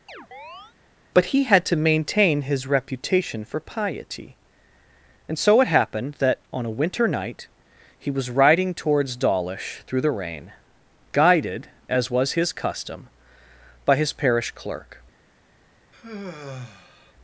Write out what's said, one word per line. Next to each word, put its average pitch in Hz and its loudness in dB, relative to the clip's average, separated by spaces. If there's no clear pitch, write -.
But - 4
he 269 0
had 202 6
to 160 0
maintain 156 2
his 131 -2
reputation 131 -2
for - -6
piety, - -8
and 160 -4
so 220 6
it 220 2
happened 131 0
that 131 2
on 123 -4
a 113 -4
winter 175 -2
night 113 -6
he 143 -6
was 135 -4
riding 160 4
towards 143 0
Dawlish 95 -2
through 131 -2
the 151 0
rain, 87 -6
guided, 143 2
as 123 0
was 123 0
his 170 -2
custom, - -8
by 139 6
his 151 -2
parish 120 0
clerk. - -12